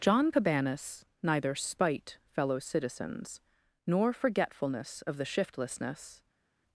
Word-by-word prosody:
John 245 +11 +6
Cabanis 145 - +2 0.2
Neither 145 -4 +2
spite, 160 -5 0
fellow 135 -4 0
citizens, 135 -4 -4 0.5
Nor 205 +8 +5
forgetfulness 195 - -1
of 160 -3 -4
the 140 - -2
shiftlessness. 135 -5 -4
155 Hz, 100 wpm, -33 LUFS, 135-195 Hz, 0.5 s, John